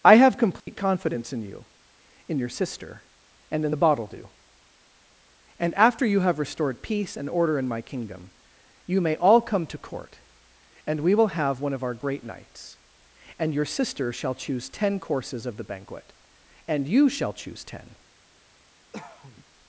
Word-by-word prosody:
"I 215 - +13
have 260 +3 +9
complete 230 -7 -1
confidence 185 -12 -2
in 120 -4 -5
you, 100 -2 -14 0.6
in 155 - -2
your 120 -1 -3
sister, - - -6 0.5
and 155 0 -1
in 150 - -1
the 150 - -1
bottle; 145 -8 +3
dew - - -16 1.3
and 170 -1 -1
after 230 +4 +6
you 200 -3 +3
have 180 -4 +2
restored 145 -3 -3
peace 205 -4 -4
and 140 - -6
order 170 -4 +1
in 130 - -2
my 115 -2 -4
kingdom, 100 -8 -10 0.5
you 190 +2 +1
may 160 -2 0
all 210 +7 +8
come 200 -8 -2
to - - -10
Court, - - -13 0.7
and 155 0 -2
we 180 +6 +4
will 225 0 +6
have 140 -9 -1
one 140 0 -3
of 135 -1 -6
our 125 -1 -2
great 140 +3 -5
nights; 115 - -15 0.6
and 155 -1 -1
your 150 +1 0
sister 140 - -2
shall 130 +1 -4
choose 130 -1 -6
ten 200 -2 -1
courses 130 -7 -5
of 120 -4 -7
the 115 - -8
banquet 100 -1 -13 0.6
and 145 -3 -1
you 270 - +6
shall 280 - -3
choose - - -12
ten. - - -15
150 Hz, 170 wpm, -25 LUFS, 130-195 Hz, 1.3 s, I